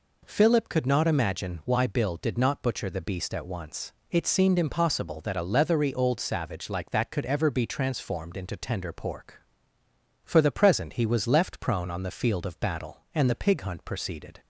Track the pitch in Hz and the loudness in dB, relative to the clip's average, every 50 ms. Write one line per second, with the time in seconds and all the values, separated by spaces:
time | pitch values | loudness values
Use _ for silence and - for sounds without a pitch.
0 | _ _ _ _ - - - - 208 226 240 226 - _ - 165 120 127 139 147 | _ _ _ _ -20 -12 2 4 6 6 6 4 2 _ -2 0 2 4 2 4
1 | 160 165 156 143 117 98 92 - - 90 87 80 - - 123 120 127 117 - 123 | 4 4 4 4 2 2 0 -2 -4 -4 -6 -6 -2 0 2 2 2 2 2 0
2 | 110 95 85 - - 120 90 110 127 135 143 _ - 123 110 - - 98 82 95 | 0 0 -2 -2 -2 -2 0 2 2 2 0 _ -2 -2 -2 0 -6 -4 -4 -4
3 | 80 - 95 85 - - - 85 71 87 90 85 80 76 - - - - _ _ | -4 -2 -4 -4 -4 -4 -6 -6 -6 -6 -6 -8 -8 -10 -10 -12 -12 -14 _ _
4 | _ _ - 170 - - - 190 190 190 185 175 165 139 - 165 170 156 - - | _ _ -2 -2 0 0 2 4 4 4 4 2 0 0 0 0 0 0 0 -2
5 | 95 87 76 80 - 107 92 92 85 90 104 131 151 143 170 151 151 139 - 127 | -4 -6 -8 -6 -4 -4 -2 -2 -2 2 2 2 2 2 2 0 0 0 0 0
6 | 127 127 123 - - - - 92 82 78 85 82 - - 101 90 85 - - 110 | 0 0 0 -2 -4 -4 -4 -4 -4 -6 -8 -10 -6 -4 -4 -4 -4 -2 -2 -2
7 | 113 _ - 151 127 123 139 135 156 151 117 127 120 - - - 131 135 127 - | -2 _ -4 -6 -2 -2 -2 0 0 0 2 0 -2 -2 -2 -4 -2 -2 -4 -6
8 | - - 95 82 80 87 87 101 90 - 104 90 - - 120 98 90 85 80 - | -6 -6 -6 -6 -6 -8 -8 -8 -8 -8 -8 -8 -4 -4 -4 -2 -2 -6 -8 -6
9 | - 95 76 - - - - - _ _ _ _ _ _ _ _ _ _ _ _ | -6 -6 -6 -6 -12 -20 -20 -20 _ _ _ _ _ _ _ _ _ _ _ _
10 | _ _ _ _ _ - - 165 143 147 - - - 202 170 - 85 76 - - | _ _ _ _ _ 4 4 4 4 4 2 6 4 4 6 4 -2 -6 -2 -2
11 | 120 107 120 113 - 117 127 160 185 - - - - - 104 90 90 92 87 90 | 0 2 2 0 2 2 2 2 2 0 -6 -6 -4 -2 -2 -2 -2 -4 -4 -4
12 | 92 92 - - - 120 104 90 85 87 85 _ - 98 85 80 80 78 - - | -6 -6 -6 -2 0 0 0 0 -4 -6 -6 _ -4 -2 -2 -4 -8 -10 -12 -16
13 | _ _ _ 160 139 123 120 _ - 202 196 135 95 98 87 82 _ - 101 - | _ _ _ 0 2 2 0 _ 2 2 2 2 0 -6 -6 -6 _ -8 -6 -6
14 | - - 87 76 - 80 - - _ | -6 -8 -8 -8 -10 -14 -18 -20 _